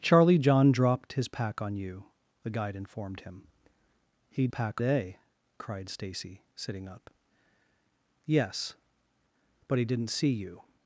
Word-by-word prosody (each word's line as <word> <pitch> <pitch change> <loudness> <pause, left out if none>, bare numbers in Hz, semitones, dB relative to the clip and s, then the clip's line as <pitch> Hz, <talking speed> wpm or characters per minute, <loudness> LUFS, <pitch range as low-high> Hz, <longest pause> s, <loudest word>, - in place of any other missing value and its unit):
Charlie 170 0 +8
John 140 -1 +7
dropped 125 -1 +2
his 130 -3 -2
pack 110 -4 -5
on 100 -1 -5
you," 95 0 -9 0.4
the 115 - -6
guide 105 -3 -5
informed 100 0 -10
him. 95 +1 -18 0.8
"He 130 -1 0
pack, 120 -3 -5
eh?" 125 -7 0 0.4
cried 95 -1 -10
Stacy, 95 -1 -9
sitting 95 -3 -9
up. 95 - -19 1.2
"Yes, 155 -5 0 0.9
but 135 - +1
he 120 - +1
didn't 115 -2 -2
see 145 +4 +1
you. 100 -6 -7
115 Hz, 135 wpm, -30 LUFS, 95-130 Hz, 1.2 s, Charlie